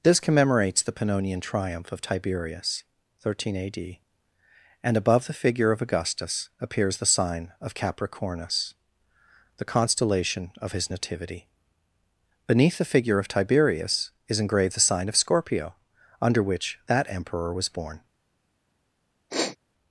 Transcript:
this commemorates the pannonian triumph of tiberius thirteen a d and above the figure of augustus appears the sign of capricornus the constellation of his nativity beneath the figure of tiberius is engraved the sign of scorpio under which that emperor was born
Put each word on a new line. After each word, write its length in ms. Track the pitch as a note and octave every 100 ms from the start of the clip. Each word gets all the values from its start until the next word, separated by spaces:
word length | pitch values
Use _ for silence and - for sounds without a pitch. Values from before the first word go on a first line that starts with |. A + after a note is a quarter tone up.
this 160 | E3 F3
commemorates 640 | - D3+ C#3 A#2+ G2 -
the 100 | -
pannonian 500 | - G#2+ G2+ F#2+ F#2
triumph 500 | - G#2+ F#2+ E2 E2+
of 100 | F#2
tiberius 840 | - F#2+ F#2+ F#2 E2 E2 - - _ _ _ _
thirteen 360 | G#2+ G2+ A2
a 140 | G2 F#2+
d 320 | F#2 F2 F2+ _ _ _ _ _ - _ _
and 160 | A#2+ A2
above 300 | G#2 A#2+ -
the 120 | -
figure 320 | C3 A#2+ A2
of 80 | G#2+
augustus 720 | A#2+ E2+ E2+ - E2+ - - _
appears 380 | B2 - G2 -
the 80 |
sign 460 | G#2 - F2+ E2+ E2+ _
of 140 | -
capricornus 1000 | - G2 - G2+ - G2 E2+ F2 - - - _ _ _ _ _ - _ -
the 80 |
constellation 880 | - A#2+ A#2 - A#2 F#2+ F2 - F2+ -
of 120 | G2
his 180 | F#2+ -
nativity 600 | F2+ - F2 F2 F2+ _ _ _ _ _ _ _ _ _ _ -
beneath 320 | A#2 D#3 -
the 120 | F3
figure 280 | C#3+ A#2+ G2+
of 80 | G2
tiberius 840 | G2+ G2 C3+ D3 D#2+ F2+ - - _ -
is 120 | G#2+
engraved 360 | G2+ G#2 F#2+
the 120 | G2 -
sign 200 | F2+ F#2+
of 80 |
scorpio 600 | - - E3+ - G2+ D#2 - _ _ _ _
under 220 | A2+ A#2
which 380 | G2 F2+ - - -
that 200 | A#2+ C#3+
emperor 460 | F#2+ F2 F2 E2+
was 160 | F2+ F#2+
born 320 | - D#2 D#2 _ _ _ _ _ _ _ _ _ _ _ _ _ - - - _ _ _